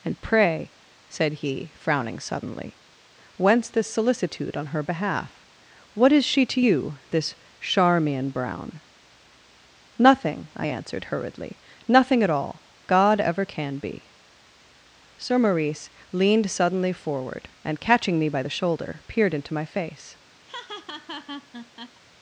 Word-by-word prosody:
"And - - -6
pray," 210 -8 +2 0.4
said 155 -2 -1
he, 150 +1 -6
frowning 140 -7 -2
suddenly, - - -9 0.6
"whence 225 +5 +4
this 225 -2 -2
solicitude 220 -7 -2
on 150 - -6
her 150 0 -4
behalf? 180 +6 -4 0.5
What 250 +5 +6
is 295 -3 +6
she 265 0 +3
to 255 - -1
you 195 - +2
this 160 -2 -1 0.2
Charmian 155 -8 +2
Brown?" 130 +4 -7 1.2
"Nothing," 265 +2 +5
I - - -5
answered - - -6
hurriedly, - - -8 0.3
"nothing 260 -1 +6
at 190 - +3
all, 140 -2 -3 0.2
God 200 +3 +5
ever 195 +1 0
can 145 -7 -7
be" - - -11 1.1
Sir 250 -1 -1
Maurice 160 -9 0 0.2
leaned 200 +2 +3
suddenly 185 0 0
forward, 140 -7 -7 0.2
and, 155 -1 -5
catching 225 -8 +3
me 155 -1 +1
by 140 -3 -3
the 145 - -6
shoulder, 165 0 -4
peered 215 -6 +1
into 150 +1 -6
my 155 0 -3
face. 165 0 -9
180 Hz, 125 wpm, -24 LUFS, 150-220 Hz, 1.2 s, What